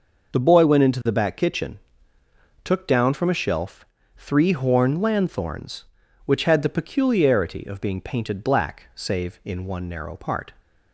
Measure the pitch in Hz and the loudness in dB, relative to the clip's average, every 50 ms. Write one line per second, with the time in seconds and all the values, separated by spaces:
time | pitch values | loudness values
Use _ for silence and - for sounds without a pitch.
0 | _ _ _ _ _ _ - 131 123 156 175 170 165 147 147 143 139 131 127 131 | _ _ _ _ _ _ -4 0 4 6 6 6 8 6 6 6 6 4 2 0
1 | 117 117 101 113 104 95 - - 175 170 175 - - - - 98 _ _ _ _ | -2 -2 0 0 0 -2 -2 -2 -4 -2 -2 -4 -6 -8 -8 -16 _ _ _ _
2 | _ _ _ _ _ _ _ _ _ _ _ _ _ - 180 180 - - 135 123 | _ _ _ _ _ _ _ _ _ _ _ _ _ -2 -2 -2 0 0 2 2
3 | 120 131 139 - 175 175 175 - - 104 87 80 87 - - _ - _ _ _ | 4 2 0 0 -2 -2 -2 -2 -2 -2 -2 -2 -4 -8 -12 _ -20 _ _ _
4 | _ _ _ - - - 139 147 160 185 185 131 131 127 127 123 127 131 143 170 | _ _ _ -20 -8 0 2 2 2 2 0 0 0 2 4 4 4 2 0 0
5 | 202 220 220 208 190 165 - - 87 80 - - - - - - - - _ _ | -2 0 0 0 -2 -2 -2 -6 -6 -6 -8 -10 -12 -14 -16 -18 -18 -20 _ _
6 | _ _ _ _ - - 139 - - 165 160 151 143 147 - 165 - - - 277 | _ _ _ _ -2 -2 -2 0 2 2 2 2 2 -2 -2 -4 -6 -2 -2 0
7 | 269 262 240 196 156 135 127 104 85 80 - 90 - - 101 98 - 104 95 95 | 0 2 2 4 4 4 4 2 0 -2 -6 -10 -10 -10 -10 -6 -4 -4 -4 -4
8 | - - - 120 107 - 104 95 - 127 139 117 80 - - - - - _ - | -6 -6 -6 -6 -4 -4 -8 -4 -2 0 0 0 0 -2 -8 -16 -20 -20 _ -14
9 | - - 101 90 90 87 - _ _ 110 92 90 92 95 95 87 90 87 85 80 | -6 -4 -4 -4 -4 -6 -10 _ _ -10 -8 -8 -6 -8 -8 -8 -8 -8 -8 -10
10 | 78 80 82 - - - 127 - - - _ _ _ _ _ _ _ _ | -10 -12 -12 -10 -6 -6 -6 -6 -6 -12 _ _ _ _ _ _ _ _